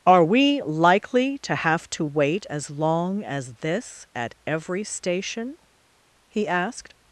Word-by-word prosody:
"Are 180 -1 +9
we 270 - +5
likely 200 - +3
to 170 - -3
have 160 +3 +1
to 165 - -2
wait 150 +5 0
as 150 +1 -7
long 165 +6 -1
as 135 - -7
this 165 - -5
at 120 -2 -5
every 180 +6 -3
station?" 210 - -4 0.7
he 210 -1 -2
asked. 180 +7 -3
175 Hz, 135 wpm, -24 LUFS, 155-210 Hz, 0.7 s, Are